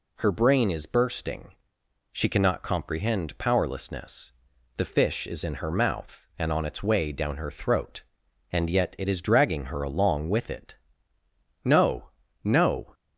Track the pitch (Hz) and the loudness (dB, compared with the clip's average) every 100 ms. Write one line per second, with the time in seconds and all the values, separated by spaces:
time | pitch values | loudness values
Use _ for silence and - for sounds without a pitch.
0 | _ - 107 90 120 139 110 80 73 123 | _ 0 0 4 4 6 2 0 0 0
1 | 123 - - 55 50 _ _ _ _ _ | 0 -2 -6 -8 -12 _ _ _ _ _
2 | _ - 110 107 98 87 - 87 - 80 | _ -2 0 4 2 0 -2 -4 -2 -4
3 | 107 107 80 - 120 120 76 67 - 65 | -2 -2 -4 -4 0 2 0 -2 -6 -8
4 | - - - _ _ _ _ - 92 - | -8 -8 -8 _ _ _ _ -4 0 2
5 | 104 - - 85 85 73 80 90 117 53 | 2 0 -4 -4 -4 -4 -2 0 0 -2
6 | - - _ - 80 78 76 - 101 107 | -10 -20 _ -4 -2 0 -2 -4 0 0
7 | 78 73 73 73 78 - - 107 - - | 0 -2 -4 -4 -8 -6 -2 -2 -2 -14
8 | _ _ _ _ _ 87 82 92 90 - | _ _ _ _ _ -2 2 2 0 -2
9 | 95 92 - 117 139 76 67 73 69 78 | -2 0 2 4 4 -2 -4 -4 -4 0
10 | 101 76 80 107 - 62 - - _ _ | 2 2 0 -2 -2 -10 -10 -20 _ _
11 | _ _ _ _ _ _ 123 156 123 64 | _ _ _ _ _ _ 2 4 4 0
12 | - _ _ _ 104 131 160 65 - _ | -10 _ _ _ 0 4 2 0 -6 _
13 | _ | _